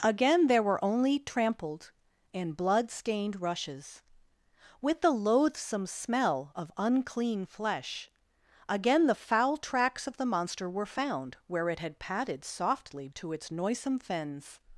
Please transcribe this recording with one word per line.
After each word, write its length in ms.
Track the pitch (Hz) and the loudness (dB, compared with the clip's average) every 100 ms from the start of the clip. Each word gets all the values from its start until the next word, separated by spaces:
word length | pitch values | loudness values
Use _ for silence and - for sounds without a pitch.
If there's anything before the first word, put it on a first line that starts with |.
Again 440 | 220 208 254 349 302 | 2 4 4 6 6
there 160 | 233 | 6
were 200 | 208 190 | 4 2
only 360 | 196 233 262 277 | 2 2 2 2
trampled 720 | - 247 226 226 160 156 - _ _ _ _ | 0 0 0 0 -8 -10 -14 _ _ _ _
and 240 | 185 170 151 | -6 -6 0
blood 320 | 180 208 233 | 2 2 2
stained 500 | - - 214 208 202 | -6 -4 -2 -2 -4
rushes, 600 | 175 175 - 135 - - _ - _ _ _ _ - - | -4 -4 -6 -10 -14 -20 _ -20 _ _ _ _ -20 -4
with 200 | 277 320 | -2 2
the 100 | 339 | 2
loathsome 720 | 240 208 240 302 - - 208 | 4 4 4 4 0 -6 -4
smell 680 | 185 - - 240 233 135 143 | -4 -8 -2 2 2 0 -4
of 160 | - 160 | -10 -10
unclean 720 | - 214 254 254 - 240 208 | -4 0 0 0 -4 -2 -2
flesh. 640 | 185 - 214 160 - - - _ _ _ _ _ - | -6 -4 -4 -2 -6 -12 -14 _ _ _ _ _ -4
Again 380 | 202 220 302 | 0 4 6
the 100 | 302 | 4
foul 420 | 208 - 226 262 302 | 2 2 4 4 0
tracks 500 | - 254 254 - - | -2 0 0 0 -10
of 100 | - | -4
the 80 | |
monster 440 | 262 180 175 - 185 | -2 0 -2 -4 -6
were 160 | 190 | -4
found 520 | 208 - 285 151 131 - - | -4 -4 -2 -4 -6 -14 -6
where 220 | 175 170 | -2 0
it 100 | 160 | -2
had 200 | 160 151 | -6 -10
padded 440 | - 190 254 139 | -6 -4 -2 -6
softly 680 | - - 180 269 - 139 139 | -8 -2 0 -2 -4 -12 -12
to 180 | - 170 | -10 -8
its 200 | 156 - | -8 -6
noisome 480 | 165 190 240 269 262 | -4 -2 -2 -2 -4
fens. 640 | - 175 147 143 - - _ | -2 -4 -4 -8 -14 -20 _